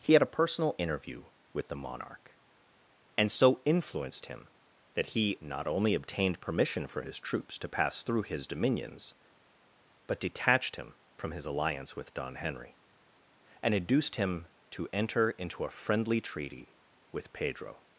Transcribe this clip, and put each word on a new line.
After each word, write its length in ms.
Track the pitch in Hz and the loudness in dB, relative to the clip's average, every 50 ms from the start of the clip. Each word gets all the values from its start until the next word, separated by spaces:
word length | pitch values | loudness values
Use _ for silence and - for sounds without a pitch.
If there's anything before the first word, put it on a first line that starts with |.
He 120 | - - 156 | 8 8 8
had 80 | 147 139 | 8 8
a 140 | - - | 6 2
personal 380 | - 165 165 - - 160 151 - - | 0 2 2 2 0 0 0 0 0
interview 460 | 87 82 76 71 - 71 62 58 - - _ _ _ _ _ | 0 0 0 -2 -4 -8 -12 -12 -12 -18 _ _ _ _ _
with 140 | 76 69 | -4 -4
the 80 | - 71 | -4 -6
monarch, 600 | 69 67 64 62 60 - - - - _ - - _ _ _ _ _ _ _ _ _ _ _ _ _ _ _ _ | -6 -6 -6 -6 -8 -10 -12 -12 -18 _ -20 -20 _ _ _ _ _ _ _ _ _ _ _ _ _ _ _ _
and 160 | - 107 104 | 4 4 4
so 300 | - - 131 127 131 - - | 6 8 8 8 8 6 2
influenced 600 | 147 165 175 165 - - 76 69 65 - - - | 2 2 2 2 -2 -4 -4 -4 -4 -6 -10 -10
him 240 | - 62 55 55 - _ - _ _ _ _ _ _ _ | -10 -12 -12 -14 -20 _ -20 _ _ _ _ _ _ _
that 160 | - 82 - | -2 -2 2
he 260 | - 117 110 104 - - | 2 2 2 2 0 -2
not 280 | 78 73 69 71 76 | -6 -6 -6 -4 -2
only 260 | 78 78 92 104 110 98 | 0 0 2 4 4 2
obtained 480 | 76 69 - - - 95 92 87 - | 2 0 -4 -2 0 2 2 0 -2
permission 460 | - - 85 90 - - - - 73 | -4 -2 2 2 2 2 2 -4 -4
for 160 | 65 - - 64 | -4 -6 -6 -6
his 160 | 69 - - | -6 -10 -8
troops 400 | - - - - - - - - | -6 -2 -4 -4 -4 -6 -10 -10
to 100 | - - | -10 -6
pass 320 | - - 78 71 - - | 0 0 0 0 0 -4
through 220 | - - 117 113 | -4 -2 0 0
his 260 | 101 - 90 73 67 | 0 -2 -4 -6 -4
dominions, 640 | - 76 73 98 135 123 80 57 - - - - - - _ _ _ _ _ _ _ _ _ _ _ _ _ _ _ _ _ _ | -6 -4 0 0 0 0 0 -4 -6 -8 -8 -8 -8 -8 _ _ _ _ _ _ _ _ _ _ _ _ _ _ _ _ _ _
but 120 | - 107 - | -4 -4 -2
detached 580 | - 90 - - - - 123 131 - - - | -2 -6 -4 0 4 4 4 4 2 -2 -6
him 180 | - 62 57 - _ _ _ _ | -8 -12 -12 -14 _ _ _ _
from 140 | - - 85 | -8 -8 -6
his 140 | 82 85 71 | -6 -6 -4
alliance 520 | 76 71 73 76 80 76 67 67 - - | -2 -2 0 0 0 -2 -2 -8 -10 -10
with 160 | - 65 - _ | -10 -12 -8 _
Don 220 | 73 67 64 65 | -8 -8 -8 -8
Henry, 420 | - 82 80 67 60 60 60 - _ _ _ _ _ _ _ _ _ _ _ _ _ _ - - - | -6 -6 -6 -6 -6 -12 -16 -20 _ _ _ _ _ _ _ _ _ _ _ _ _ _ -20 -16 -2
and 120 | - - 107 | 0 0 2
induced 420 | 98 87 87 127 147 151 - - | 2 2 4 2 2 2 0 0
him 320 | - 101 95 90 82 85 - _ _ _ _ | 0 0 0 0 -4 -6 -12 _ _ _ _
to 180 | - - 82 - - | -8 -8 -6 -4 -2
enter 380 | 101 110 110 - 117 110 113 | -2 -2 0 2 2 2 2
into 340 | - - 92 85 - - 78 | 0 -4 -6 -8 -4 -4 -6
a 40 | 73 | -6
friendly 520 | - - - - 107 110 113 113 113 113 | -6 -6 0 0 2 2 2 2 0 0
treaty 500 | - - - 85 73 69 67 64 - - - _ _ _ _ _ _ _ | 0 -4 -6 -6 -6 -6 -8 -12 -16 -18 -20 _ _ _ _ _ _ _
with 200 | - 78 - - - | -6 -6 -6 -6 -6
Pedro. 480 | - 76 71 65 - - 52 52 - - _ _ | -2 -2 -2 -2 -4 -12 -14 -14 -18 -20 _ _